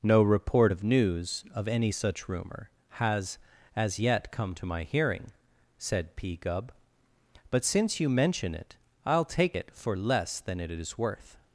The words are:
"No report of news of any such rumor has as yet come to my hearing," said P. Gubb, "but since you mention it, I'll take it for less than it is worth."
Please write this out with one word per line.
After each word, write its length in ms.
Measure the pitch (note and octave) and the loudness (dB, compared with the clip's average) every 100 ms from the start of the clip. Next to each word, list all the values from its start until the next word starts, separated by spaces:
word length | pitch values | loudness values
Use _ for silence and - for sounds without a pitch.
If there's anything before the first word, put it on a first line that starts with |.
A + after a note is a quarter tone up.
"No 200 | G#2+ A2 | 6 6
report 500 | G#2 G#2 - B2+ A2 | 8 4 4 4 4
of 120 | F#2 | 4
news 600 | G#2 C3 G#2 E2+ F2 - - | 2 4 4 0 -6 -10 -10
of 140 | A2+ G#2 | -8 -2
any 240 | A#2 A2+ | 0 0
such 380 | G2 G#2 - - | 0 -2 -4 -6
rumor 420 | F2+ - - G#2 _ _ | -8 -8 -12 -16 _ _
has 460 | - A2+ G#2+ F#2+ - - - - | -2 0 0 -4 -12 -18 -20 -10
as 240 | - A2 F#2 | -2 -2 0
yet 320 | A#2 A2 - | 0 0 -2
come 240 | - G2+ | -6 -6
to 100 | F2+ | -6
my 200 | F2+ E2+ | -6 -6
hearing," 480 | E2 D3 D3+ F2+ - _ _ _ _ _ | -2 0 0 -2 -10 _ _ _ _ _
said 380 | - G2 D#2+ | -4 -2 -4
P. 220 | - F#2+ E2+ | -8 -8 -6
Gubb, 340 | F#2 F2 B2+ - _ _ _ _ _ _ - | -4 -6 -6 -18 _ _ _ _ _ _ -2
"but 140 | C3 | -2
since 340 | - G3 A3 - | 2 0 0 0
you 100 | D3+ | 0
mention 460 | B2+ D#3 F#3 F2+ | 2 2 0 -4
it, 220 | D#2+ - - _ _ | -6 -12 -20 _ _
I'll 200 | - D#3+ | -2 0
take 320 | - - F3 | 0 0 0
it 160 | F2+ - | 0 -8
for 220 | - A#2+ F#2 | -8 -4 -2
less 420 | G#2+ B2 E2+ - | 0 0 -2 -8
than 220 | - F2+ | -8 -6
it 100 | E2+ | -6
is 280 | E2 D#2+ - | -6 -8 -4
worth." 400 | A2+ - - - _ | -4 -6 -16 -20 _